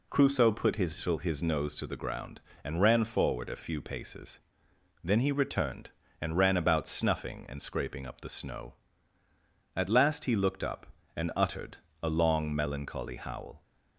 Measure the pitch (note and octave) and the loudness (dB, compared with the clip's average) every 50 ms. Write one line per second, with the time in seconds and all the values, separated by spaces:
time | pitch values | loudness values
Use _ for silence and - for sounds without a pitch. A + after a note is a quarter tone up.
0 | _ _ - - C#3 C3+ C#3 - A#2+ A2+ G2+ - - A2+ - G2+ F#2 D#2+ - - | _ _ 4 6 6 6 6 6 4 4 4 4 0 0 2 2 0 0 0 -2
1 | - F2+ E2+ D2 - F2+ D2+ C#2+ E2+ D#2+ D#2+ D2 D2 D2 - - - - - C2+ | 0 -2 -2 0 0 -2 -2 0 0 0 0 0 0 -2 -2 -4 -6 -6 -6 -6
2 | C2+ B1+ A#1+ A#1 G#1 G1+ - - _ - - - - D2 D#2+ E2+ G2 A2 A#2 A#2 | -4 -4 -4 -4 -8 -10 -12 -16 _ -20 -20 -10 -6 -4 2 4 6 6 6 4
3 | A2 A2 - G2 F2 D2 C2 B1 B1 A#1+ A#1+ - - - D#2+ D2 C#2+ - C#2 B1 | 2 0 2 2 2 2 2 0 -4 -6 -8 -8 -4 -4 -4 -4 -4 -6 -8 -8
4 | A1+ - - G1+ G#1 - - - _ _ _ _ _ _ _ _ _ _ _ _ | -8 -10 -12 -12 -12 -14 -16 -18 _ _ _ _ _ _ _ _ _ _ _ _
5 | - E2+ G2+ A2+ B2+ C#3+ C#3 C#3+ C3+ - - G2+ D#2 C2+ A1+ G1+ A1 - _ _ | 0 2 2 2 2 2 2 0 0 0 0 -2 -2 -2 -4 -10 -14 -18 _ _
6 | _ _ _ _ E2+ D#2+ D#2+ F2 F#2+ F#2+ F#2+ F2+ D#2+ F2 E2 D#2 - - - - | _ _ _ _ -4 -2 2 4 4 4 4 2 4 4 2 2 2 -2 -4 0
7 | A2+ A2 F2+ - - C2 G#1+ G#1 G1+ - - C#2 - - - D#2+ C#2+ C2+ - C#2+ | 0 0 0 0 -2 -8 -8 -10 -12 -10 -8 -6 -6 -4 -2 -2 -4 -2 -4 -8
8 | C2+ B1+ - - - C#2+ - - - C#2 A#1+ A1 A1+ A#1 - _ _ _ _ _ | -8 -8 -10 -10 -8 -6 -6 -6 -4 -6 -8 -8 -10 -12 -14 _ _ _ _ _
9 | _ _ _ _ _ _ _ _ _ _ _ _ _ _ _ F#2 F#2 F2+ A2 B2 | _ _ _ _ _ _ _ _ _ _ _ _ _ _ _ -4 0 4 6 6
10 | C#3 D3+ D3 - - - A#2 G2+ F#2+ F#2+ - - - A#1+ G1+ - - - - _ | 6 4 0 -2 0 0 2 4 2 2 0 0 -4 -4 -4 -6 -12 -20 -20 _
11 | _ _ _ E2+ E2 E2+ - - G2 - - - G1+ A1 - - _ _ _ _ | _ _ _ -4 -4 -2 2 0 0 0 0 -8 -10 -10 -12 -18 _ _ _ _
12 | - E2 D#2+ E2 E2 D#2+ D#2+ D#2 D#2 D2+ D2+ D2 D2 D2 C#2+ C#2+ C#2+ - - C2+ | -2 0 2 4 4 4 4 2 0 0 0 0 0 -2 -2 -4 -6 -6 -6 -6
13 | A#1+ A#1+ B1 A1+ - C2+ A#1 G#1+ G1+ - - - _ _ _ _ _ _ _ | -6 -6 -8 -8 -8 -8 -8 -8 -10 -12 -16 -18 _ _ _ _ _ _ _